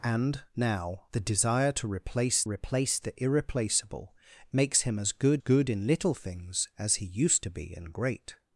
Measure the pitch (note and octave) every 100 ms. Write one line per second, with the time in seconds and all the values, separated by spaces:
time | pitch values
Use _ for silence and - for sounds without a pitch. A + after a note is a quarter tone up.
0 | A#2+ A#2 C3 C#3+ - A#2 A#2+ G2 F2 F#2
1 | _ A#2+ G2 G#2 A#2 A#2+ C#3 C#3 A2+ F#2+
2 | - B2 B2 - A2 G2+ - C3 C3+ -
3 | - - C3 D3 - B2+ A2 - - -
4 | - - - - - B2+ C#3 - B2 G#2
5 | G2+ - C3+ D3 - C3+ C3 G#2 G#2 D#3+
6 | F#3 C#3 F#2 F2+ F2+ F#2 - - G#2+ -
7 | F#2+ G2 E3 - G#2 E2+ E2 F2 F2 -
8 | B2+ A2+ - - _